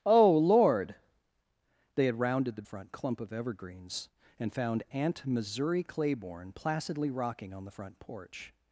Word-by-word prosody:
"Oh, 215 -4 +9
Lord!" 190 +10 +5 1.0
They 140 -2 +3
had 120 -2 -1
rounded 125 0 0
the 105 - -11
front 105 -2 -15
clump 130 -5 -5
of 115 -2 -10
evergreens 95 -6 -8 0.3
and 110 -3 -4
found 115 -4 -2
Aunt 150 +5 -3
Missouri 135 - -1
Claiborne 95 - -5
placidly 155 - -3
rocking 120 -6 -6
on 95 0 -12
the 100 - -14
front 100 -1 -15
porch! - - -14
120 Hz, 145 wpm, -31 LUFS, 105-150 Hz, 1.0 s, Oh